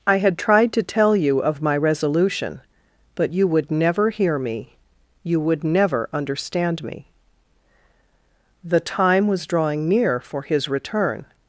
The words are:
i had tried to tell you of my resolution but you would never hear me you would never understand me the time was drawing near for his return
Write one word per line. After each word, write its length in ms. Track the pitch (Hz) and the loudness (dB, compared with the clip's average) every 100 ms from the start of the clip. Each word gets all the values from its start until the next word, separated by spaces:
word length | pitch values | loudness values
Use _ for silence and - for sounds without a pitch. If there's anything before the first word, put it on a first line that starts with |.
| - | 0
i 100 | 196 | 2
had 200 | 196 175 | 2 0
tried 360 | - 214 233 | 2 4 4
to 100 | 226 | 0
tell 320 | 190 226 214 | -2 2 2
you 240 | 214 143 135 | 4 2 2
of 220 | 143 143 | 0 -2
my 160 | 151 147 | -2 2
resolution 840 | 156 156 147 156 190 - 107 76 _ _ _ _ _ | 0 0 0 2 0 -2 -8 -10 _ _ _ _ _
but 160 | - 156 | -4 -2
you 180 | 175 190 | 0 2
would 220 | 160 147 | 2 0
never 400 | 156 165 175 214 | 0 0 2 -2
hear 280 | 220 185 147 | 0 0 0
me 400 | 127 113 123 _ _ _ _ _ | -4 -6 -10 _ _ _ _ _
you 160 | 170 165 | -2 -2
would 240 | 156 160 | 0 0
never 440 | 160 175 202 127 113 | 0 2 2 0 -2
understand 720 | 151 139 139 - 175 175 165 | -6 -4 -6 -4 -4 -2 -4
me 220 | 131 - - _ _ _ _ _ _ _ _ _ _ _ _ _ _ _ | -8 -12 -16 _ _ _ _ _ _ _ _ _ _ _ _ _ _ _
the 160 | 170 170 | -2 -2
time 480 | - - 185 190 208 | 0 0 2 4 2
was 180 | 190 - | -2 -2
drawing 420 | 170 156 151 156 | 0 0 -2 0
near 320 | 214 208 123 | 2 2 -2
for 220 | - 143 | -6 -10
his 260 | - 151 135 | -2 -2 0
return 580 | 135 - 214 170 107 - _ | -4 -4 -4 -2 -4 -12 _